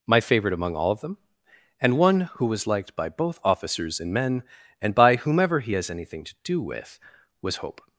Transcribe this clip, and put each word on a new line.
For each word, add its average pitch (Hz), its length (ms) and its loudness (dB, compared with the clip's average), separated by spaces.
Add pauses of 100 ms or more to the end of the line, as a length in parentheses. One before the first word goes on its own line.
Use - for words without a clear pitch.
My 117 120 6
favorite 104 340 2
among 87 220 -4
all 82 160 0
of 107 100 -4
them, 180 160 -10 (640)
and 127 180 0
one 180 380 2
who 131 100 -2
was 110 220 -4
liked 104 280 -4
by 82 140 -6
both 170 340 -6
officers 85 560 -2
and 87 140 -4
men, 127 300 -2 (380)
and 107 140 -2
by 123 200 8
whomever 165 440 0
he 110 160 -4
has 92 160 -2
anything 82 340 -10
to - 100 -14 (100)
do 180 180 -2
with, 60 380 -10 (420)
was 92 160 -4
Hope. - 240 -12 (180)